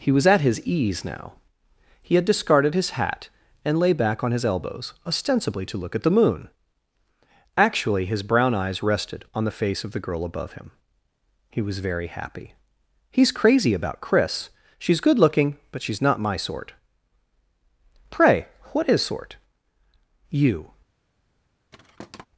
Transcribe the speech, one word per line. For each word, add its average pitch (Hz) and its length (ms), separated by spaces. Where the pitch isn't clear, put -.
He 143 100
was 135 140
at 185 160
his 123 240
ease 120 400
now. - 280
He - 140
had 175 100
discarded 156 480
his 180 180
hat, - 280
and 151 140
lay 175 160
back 107 300
on 120 80
his 120 120
elbows, 92 520
ostensibly 165 640
to - 100
look 87 160
at - 80
the 170 160
moon. 139 320
Actually 110 520
his 101 160
brown 117 320
eyes 95 260
rested - 440
on 110 80
the 107 140
face 101 260
of 101 80
the 104 80
girl 85 260
above 80 280
him. - 180
He 120 100
was 98 240
very 87 220
happy. - 480
"He's - 280
crazy 220 360
about 82 260
Chris. - 480
She's - 260
good 285 160
looking, 143 380
but 123 120
she's 107 180
not 131 260
my 98 120
sort." - 380
"Pray, 139 380
what 320 160
IS 208 160
sort?" - 320
"You." 123 460